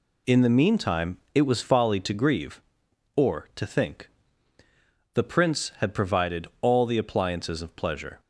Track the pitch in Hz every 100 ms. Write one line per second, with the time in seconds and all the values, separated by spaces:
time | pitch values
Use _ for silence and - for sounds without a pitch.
0 | _ _ - 127 123 120 175 226 - 82
1 | 85 90 _ 143 139 120 - 127 117 98
2 | - 101 143 110 71 - _ _ _ _
3 | _ - 123 76 - - 104 - 95 69
4 | - _ _ _ _ _ _ _ _ _
5 | _ - 117 - 175 147 - - 101 -
6 | 92 95 90 85 82 _ 123 123 120 117
7 | 104 110 92 87 - 80 82 - 90 71
8 | 71 -